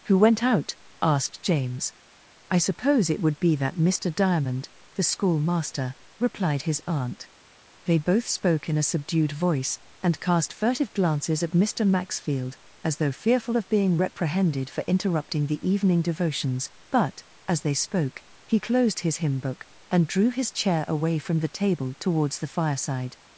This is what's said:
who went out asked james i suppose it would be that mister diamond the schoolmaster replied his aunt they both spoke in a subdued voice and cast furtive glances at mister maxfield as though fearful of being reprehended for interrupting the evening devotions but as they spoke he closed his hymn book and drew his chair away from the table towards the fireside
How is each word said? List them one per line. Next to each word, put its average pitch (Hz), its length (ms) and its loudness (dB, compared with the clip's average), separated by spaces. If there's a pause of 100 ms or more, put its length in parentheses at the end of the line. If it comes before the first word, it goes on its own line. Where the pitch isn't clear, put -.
who 190 120 4
went 220 260 4
out 233 320 0 (260)
asked 147 400 0
james 127 520 -2 (560)
i 180 80 2
suppose 202 520 2
it 160 120 0
would 156 180 0
be 170 180 4
that 135 200 -2
mister 180 320 2
diamond 151 600 0 (260)
the 190 80 -2
schoolmaster 160 920 -2 (220)
replied 175 460 0
his 156 240 -2
aunt 131 420 -4 (560)
they 170 140 2
both 180 280 0
spoke 165 400 0
in 151 100 0
a 151 60 0
subdued 151 480 0
voice 147 480 -2 (220)
and 170 180 0
cast 170 340 0
furtive 240 400 -2
glances 160 500 0
at 165 100 -4
mister 202 320 2
maxfield 147 720 -2 (260)
as 160 140 0
though 143 140 0
fearful 233 440 0
of 226 140 -2
being 196 260 4
reprehended 160 760 0
for - 160 -6
interrupting 165 580 0
the 147 220 -4
evening 185 340 2
devotions 160 680 -2 (180)
but 208 340 0 (240)
as 175 140 0
they 143 140 -2
spoke - 480 -2 (240)
he 226 120 2
closed 240 440 0
his 160 160 -2
hymn 143 240 -2
book - 260 -8 (240)
and 175 160 4
drew 202 240 2
his 240 220 -4
chair 165 340 0
away 160 320 0
from 165 220 -2
the 156 80 -2
table 151 500 -2
towards 156 400 0
the 156 80 -6
fireside 135 680 -4 (220)